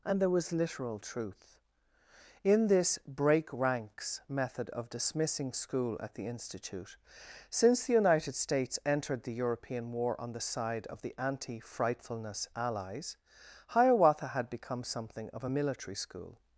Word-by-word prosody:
And 195 Hz, -1 st, +1 dB
there 190 Hz, -1 st, +4 dB
was 175 Hz, -1 st, +1 dB
literal 140 Hz, -9 st, -2 dB
truth 105 Hz, -1 st, -9 dB, 0.8 s
in 210 Hz, +3 st, +6 dB
this 180 Hz, -3 st, +6 dB
"break 150 Hz, +3 st, +3 dB
ranks" 120 Hz, -5 st, -2 dB
method 130 Hz, -3 st, -3 dB
of 120 Hz, 0 st, -7 dB
dismissing 140 Hz, +2 st, 0 dB
school 120 Hz, -1 st, -1 dB
at 110 Hz, -, -10 dB
the -, -, -8 dB
Institute. 120 Hz, -2 st, -9 dB, 0.5 s
Since 245 Hz, +2 st, +6 dB
the 245 Hz, -, +2 dB
United 160 Hz, -, +5 dB
States 135 Hz, -4 st, +1 dB
entered 145 Hz, -4 st, 0 dB
the 120 Hz, -, -6 dB
European 120 Hz, 0 st, -3 dB
war 120 Hz, 0 st, -2 dB
on 120 Hz, -, -7 dB
the 120 Hz, 0 st, -9 dB
side 115 Hz, -1 st, -2 dB
of -, -, -12 dB
the -, -, -8 dB
anti 130 Hz, -3 st, -4 dB
frightfulness 115 Hz, -3 st, -4 dB
allies, 110 Hz, -5 st, -5 dB, 0.5 s
Hiawatha 230 Hz, -11 st, +6 dB
had 125 Hz, -3 st, -3 dB
become 125 Hz, +1 st, -7 dB
something 110 Hz, -2 st, -6 dB
of 130 Hz, -, -10 dB
a -, -, -3 dB
military 135 Hz, -8 st, -2 dB
school. -, -, -8 dB
125 Hz, 145 wpm, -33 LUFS, 120-155 Hz, 0.8 s, in